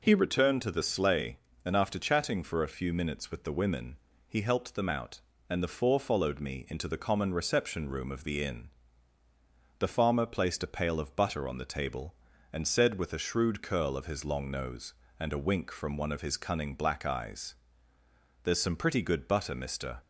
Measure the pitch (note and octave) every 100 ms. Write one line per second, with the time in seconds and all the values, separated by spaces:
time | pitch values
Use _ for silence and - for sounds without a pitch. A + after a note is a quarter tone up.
0 | - G#3 F#3 - C3+ C3+ A2+ E2 - -
1 | F#2+ E2+ A#1 A1+ _ _ F2+ G2 G2 F#2
2 | - D3 C#3+ G#2 D#2+ E2 D2+ - F2+ E2+
3 | E2+ C#2+ - D2 - D2 G2 C#2 B1 C#2+
4 | _ _ _ A2+ G#2 B2 B2 - F#2+ C#2+
5 | A#1 - _ _ _ F2+ F2 - B2 C3+
6 | - G#2+ D#2 C#2 C#2 C2+ B1 D2+ E2+ D#2+
7 | - G#2 G2 F2 - D3 D3 E2+ C#2+ C2+
8 | C2 C2 D2+ D2 C#2+ A#1 A#1+ _ _ _
9 | _ _ _ _ _ _ _ _ F#2+ -
10 | A#2 A#2+ A#2 - F#2 - - - E2+ D#2+
11 | D2 - G2+ D2+ C2+ B1+ C2 C#2+ C2+ B1+
12 | D2+ _ - _ _ D#2 D#2+ - A#2+ G2+
13 | F2 E2+ - A#2 A#2 G2+ - F2+ D2 C2+
14 | D2+ C#2 C#2+ C#2+ C#2 C2+ C2 A#1+ - -
15 | - _ D#2+ D2 D2 F#2+ - - D2+ C#2+
16 | D2 D2 D2+ - - E2 D2 C#2 D#2 D2
17 | D2 B1 A1 G1+ - - _ _ _ _
18 | _ _ _ _ - F2 F#2+ E2 E3 C3+
19 | F2+ D#2+ - G2+ - C2 B1+ - C2 A#1+